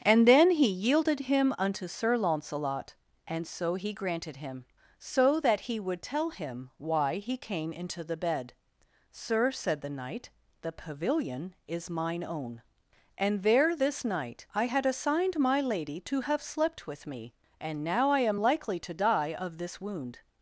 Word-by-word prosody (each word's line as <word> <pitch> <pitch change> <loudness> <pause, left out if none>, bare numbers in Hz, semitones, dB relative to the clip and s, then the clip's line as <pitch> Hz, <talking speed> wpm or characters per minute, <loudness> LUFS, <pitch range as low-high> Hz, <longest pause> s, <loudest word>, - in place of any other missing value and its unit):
And 225 +2 +7
then 300 +9 +10
he 305 -7 +5
yielded 280 - +2
him 270 0 +3
unto 190 -1 -1
Sir 230 +7 +1
Launcelot, 150 - -2 0.3
and 165 0 -4
so 170 +1 -2
he 205 +3 -4
granted 170 -7 -5
him, 130 -3 -10 0.3
so 270 +4 +3
that 235 -9 +3
he 235 -3 -4
would 185 -3 -4
tell 305 +4 -2
him 130 - -9
why 155 -1 0
he 240 +6 -4
came 175 - -5
into 175 0 -7
the 165 0 -5
bed. 160 -7 -3 0.6
Sir, 230 +3 +1
said 155 - -2
the 145 - -7
knight, 130 -3 -8 0.3
the 165 - -5
pavilion 165 - -4
is 170 +2 -6
mine 165 +1 -3
own, 130 -9 -7 0.6
and 200 0 0
there 270 +11 +5
this 285 -1 0
night 170 - -4
I 215 +3 +2
had 270 +2 0
assigned 300 +7 +1
my 270 0 +4
lady 175 - -3
to 270 +7 -2
have 295 +2 -1
slept 320 +2 -2
with 145 0 -10
me, 120 -5 -10 0.3
and 155 -1 -5
now 245 - +2
I 280 -1 +4
am 215 -4 +1
likely 235 - +1
to 175 - -9
die 180 -5 +2
of 175 -1 -7
this 175 0 -7
wound. 170 -12 -8
190 Hz, 170 wpm, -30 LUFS, 160-260 Hz, 0.6 s, then